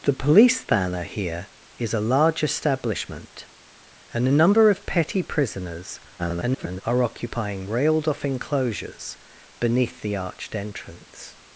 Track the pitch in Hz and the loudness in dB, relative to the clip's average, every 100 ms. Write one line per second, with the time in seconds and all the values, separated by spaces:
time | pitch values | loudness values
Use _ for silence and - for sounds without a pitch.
0 | - 131 139 165 247 - - 110 92 90 | 0 0 6 8 6 4 0 2 2 -2
1 | 85 - 92 85 98 - - - 117 110 | -4 -4 -4 -6 -10 -18 -20 -6 -2 0
2 | 110 131 160 160 147 - 151 131 120 98 | 2 4 4 2 -4 0 -2 0 -2 -4
3 | - 78 76 - - - - - - - | -6 -10 -12 -20 -20 -20 -20 -20 -20 -20
4 | - 117 127 143 170 208 220 196 - 185 | -8 -2 2 4 6 6 6 4 0 0
5 | 156 - - - 135 98 90 85 90 - | 0 -2 -2 0 0 -2 -6 -8 -10 -16
6 | - - 85 85 120 131 - 92 - 123 | -18 -6 -2 0 -2 -2 -4 -6 -2 0
7 | 120 - 120 - 104 98 95 117 147 156 | 0 -2 -6 -4 -4 -6 -4 0 2 2
8 | 151 143 139 131 - 143 127 104 85 - | 0 -2 -2 -4 -2 0 0 -2 -8 -12
9 | - - - - - - 117 123 127 - | -14 -14 -20 -20 -20 -4 0 2 0 -2
10 | 107 101 92 - - 104 104 101 - 87 | -4 -4 -4 -8 -8 -6 -6 -10 -14 -16
11 | - - - - - | -18 -18 -18 -20 -20